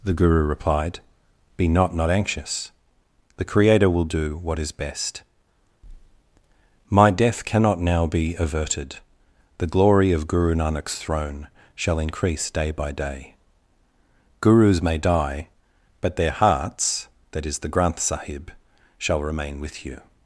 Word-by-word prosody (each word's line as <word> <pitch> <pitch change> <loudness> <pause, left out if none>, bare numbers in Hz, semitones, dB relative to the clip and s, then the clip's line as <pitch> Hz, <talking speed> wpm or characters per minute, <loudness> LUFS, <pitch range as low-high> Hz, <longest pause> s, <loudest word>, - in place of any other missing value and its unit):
The 95 -3 -1
Guru 80 -2 +4
replied,' 75 +2 -2 0.6
Be 90 - +1
not 90 +1 +3
not 80 0 -1
anxious. 95 +3 -2 0.7
The - - -4
Creator 105 -1 +5
will 85 -2 +1
do 80 -1 -4
what 80 -2 -4
is 75 -1 -5
best. - - -6 1.7
My 105 +1 +7
death 115 +5 +1
cannot 105 -4 +2
now 85 -1 +1
be 80 +1 -2
averted. 80 -1 -3 0.6
The 90 - -2
glory 95 +2 +5
of 80 -3 -1
Guru 85 -2 +1
Nanak's 80 -2 -3
throne 75 -2 -6 0.3
shall 85 -2 -1
increase 80 +1 -3
day 80 -1 -3
by 75 -2 -6
day. 70 -2 -9 1.0
Gurus 110 -5 +6
may 80 -2 0
die, 75 -2 -1 0.5
but - - -2
their - - 0
hearts, - - +1 0.3
that 80 0 -6
is, 75 -2 -4
the - - -8
Granth 90 -2 0
Sahib, 70 -2 -4 0.5
shall 75 - -1
remain 75 -2 -6
with 75 +1 -11
you. 65 - -12
80 Hz, 135 wpm, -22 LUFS, 75-90 Hz, 1.7 s, My